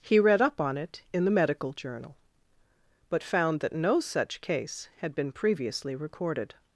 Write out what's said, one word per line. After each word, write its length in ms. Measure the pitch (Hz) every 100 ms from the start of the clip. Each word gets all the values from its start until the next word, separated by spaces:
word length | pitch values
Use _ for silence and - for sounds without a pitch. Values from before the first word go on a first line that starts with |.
He 160 | - 214
read 220 | 214 202
up 180 | 269 -
on 180 | 143 139
it 260 | 165 - _
in 120 | 180
the 120 | 185 202
medical 360 | 151 147 135
journal, 440 | 143 135 120 127 - _ _ _ _ _ _ _ _ _
but 120 | 165
found 380 | - 185 160 156
that 140 | -
no 260 | 160 175 330
such 420 | - 151 117 -
case 480 | - 147 110 - - _
had 160 | 165
been 180 | 143 143
previously 640 | - 214 175 117 - 139
recorded. 600 | 135 151 - 175 143 104 - _